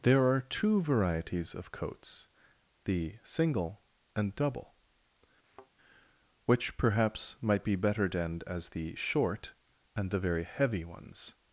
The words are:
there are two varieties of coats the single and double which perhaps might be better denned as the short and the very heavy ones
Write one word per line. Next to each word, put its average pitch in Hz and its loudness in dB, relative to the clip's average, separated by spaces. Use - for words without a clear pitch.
there 131 6
are 131 4
two 208 2
varieties 90 2
of - -10
coats - -6
the 90 -2
single 110 -2
and 101 0
double - -4
which - 2
perhaps 110 0
might 104 2
be 104 2
better 104 2
denned 85 -2
as 87 -6
the 80 -6
short - -2
and 98 -2
the 98 2
very 85 0
heavy 113 -2
ones - -12